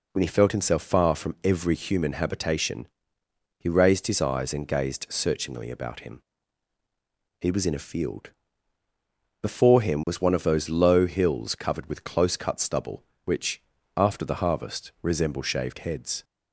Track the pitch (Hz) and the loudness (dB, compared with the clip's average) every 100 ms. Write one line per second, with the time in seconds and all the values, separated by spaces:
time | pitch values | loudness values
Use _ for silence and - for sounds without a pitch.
0 | _ 95 87 - 101 104 - 80 - 95 | _ 0 0 4 4 2 0 -2 2 2
1 | 85 78 82 - 92 90 87 80 - 95 | 4 2 -4 -2 0 2 0 -2 -2 -2
2 | 76 71 80 - 82 80 - 57 - _ | -2 -2 -4 -4 -4 -2 -4 -6 -12 _
3 | _ _ _ _ _ _ 90 85 92 95 | _ _ _ _ _ _ 0 6 6 6
4 | - 101 71 65 65 73 71 71 67 65 | 0 -2 0 -2 -4 -6 -2 -2 -2 -6
5 | - - 85 - - 62 57 62 62 58 | -8 -4 -2 -2 -6 -8 -10 -8 -10 -10
6 | - 60 _ _ _ _ _ _ _ _ | -16 -18 _ _ _ _ _ _ _ _
7 | _ _ _ _ 90 95 90 71 - 85 | _ _ _ _ -2 0 0 -4 -6 -6
8 | 71 50 - _ _ _ _ _ _ _ | -4 -6 -16 _ _ _ _ _ _ _
9 | _ _ _ _ - - 123 123 101 73 | _ _ _ _ -6 4 8 8 4 -2
10 | 82 85 90 90 85 78 78 82 87 90 | -2 0 0 2 2 0 0 2 6 6
11 | 90 82 90 64 57 - - 73 - 76 | 4 2 0 0 -6 -6 -6 -6 -8 -10
12 | - - 90 - - - - 69 - 50 | -4 0 0 0 -6 -6 -4 -4 -6 -12
13 | _ _ - 82 - - _ _ _ - | _ _ -4 -4 -4 -8 _ _ _ 0
14 | 101 - - 69 90 78 - - - _ | 0 0 -6 -2 0 -2 -4 -12 -14 _
15 | 87 78 80 67 65 69 64 - 85 71 | -4 0 0 -2 -4 -4 -4 -6 -8 -8
16 | - - _ _ _ | -8 -10 _ _ _